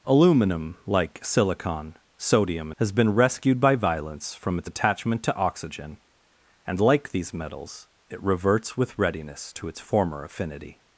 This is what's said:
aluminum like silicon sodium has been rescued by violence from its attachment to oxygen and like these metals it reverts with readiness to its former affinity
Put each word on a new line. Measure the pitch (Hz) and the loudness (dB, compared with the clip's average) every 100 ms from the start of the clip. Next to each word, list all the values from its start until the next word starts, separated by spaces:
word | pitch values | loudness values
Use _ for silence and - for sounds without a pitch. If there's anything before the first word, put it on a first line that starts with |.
aluminum | - 135 175 147 101 82 80 - - | 4 6 8 6 4 0 -6 -10 0
like | 98 85 - | 0 0 -6
silicon | - - 98 87 92 80 78 - _ _ | 0 2 2 0 -4 -4 -8 -16 _ _
sodium | - 117 92 82 78 - | 2 2 2 -2 -6 -4
has | 107 | 0
been | 101 113 104 | 4 4 4
rescued | 127 - 135 127 | 2 2 0 4
by | 135 | 2
violence | 135 95 80 76 76 - - | 2 0 -2 -6 -10 -12 -8
from | 98 87 | -4 -2
its | 85 | -4
attachment | - 110 101 113 113 | -2 0 0 -4 -2
to | - | -4
oxygen | - 92 - 78 - 76 76 _ _ _ _ _ _ - | -2 -2 -4 -12 -12 -14 -16 _ _ _ _ _ _ -8
and | 92 | 2
like | 110 147 - | 4 2 0
these | 95 85 | -6 -6
metals | 87 78 69 - - - _ _ | -8 -10 -10 -14 -16 -20 _ _
it | - | -6
reverts | 98 90 98 107 - - | -2 0 2 2 0 -4
with | 127 - | -4 0
readiness | 92 80 76 71 - | -2 -2 -12 -14 -14
to | - 82 | -12 -12
its | - | -12
former | - 107 90 76 | 0 0 0 -4
affinity | 73 - 87 71 - - _ | -12 -8 -8 -8 -14 -20 _